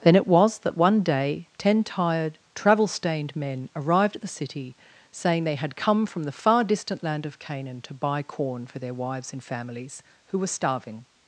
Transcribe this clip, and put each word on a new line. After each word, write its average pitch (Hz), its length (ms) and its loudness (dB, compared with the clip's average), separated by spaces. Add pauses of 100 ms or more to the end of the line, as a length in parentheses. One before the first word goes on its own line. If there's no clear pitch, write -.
Then 170 140 8
it 190 120 6
was 185 320 6
that - 180 -4
one 196 240 6
day 151 460 0 (100)
ten 214 260 2
tired, 165 560 -2 (160)
travel 208 320 4
stained 156 480 -4
men 135 400 -6
arrived 175 420 2
at - 60 -12
the 208 60 -10
city, 131 500 -10 (340)
saying 170 340 0
they 151 120 -2
had 139 180 -6
come 214 320 2
from 170 160 -8
the 143 80 -4
far 233 320 2
distant 196 400 -2
land 151 220 -4
of 147 140 -10
Canaan 135 440 -10
to - 100 -16
buy 143 300 -2
corn 123 440 -6
for 123 120 -12
their 127 140 -6
wives 127 400 -6
and 135 100 -10
families, 123 600 -10 (240)
who 190 120 -2
were 185 80 0
starving. 123 580 -4 (240)